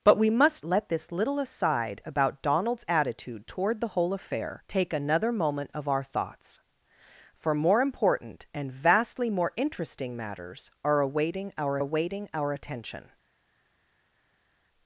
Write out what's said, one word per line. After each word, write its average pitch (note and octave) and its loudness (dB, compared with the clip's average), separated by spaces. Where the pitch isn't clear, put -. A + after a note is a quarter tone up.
But G#3 8
we A3 4
must B3 4
let F3 0
this D#3+ -2
little A#3 -2
aside C3 -2
about C#3 0
Donald's F#3+ 0
attitude C3 -2
toward G#3 -2
the A3 -4
whole F3+ 2
affair A#2 -6
take F#3+ 0
another D#3+ 0
moment D3 -2
of D3 -6
our C#3 0
thoughts, - -6
for - -2
more E3 4
important F#3 0
and C#3 -6
vastly F#3+ 2
more F3+ 0
interesting D#3 -4
matters F#2+ -10
are D3 4
awaiting D#3+ 0
our C#3 0
awaiting E3 -2
our D3 -2
attention. B2 -8